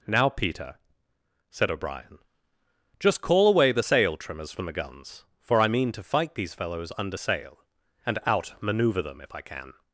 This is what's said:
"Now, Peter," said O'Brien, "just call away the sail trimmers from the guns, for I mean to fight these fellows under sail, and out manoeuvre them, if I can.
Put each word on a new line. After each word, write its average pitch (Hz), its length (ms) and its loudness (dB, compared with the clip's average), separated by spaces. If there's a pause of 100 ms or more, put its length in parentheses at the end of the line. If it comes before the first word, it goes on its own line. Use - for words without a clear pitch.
"Now, 120 220 2
Peter," 80 500 -6 (680)
said 104 200 -2
O'Brien, 73 500 -8 (800)
"just 196 220 2
call 196 260 6
away 160 240 6
the 117 120 0
sail 101 340 2
trimmers 78 360 -10
from 95 140 -8
the 80 80 -8
guns, 69 520 -10 (160)
for 113 180 2
I 110 80 6
mean 120 260 0
to 95 100 -10
fight 156 320 -2
these 92 180 -6
fellows 85 440 -6
under 98 200 -6
sail, 73 480 -6 (420)
and 110 220 -4
out 107 340 -2
manoeuvre 104 420 0
them, 71 180 -10
if - 140 -20
I 73 60 -10
can. 65 340 -14 (180)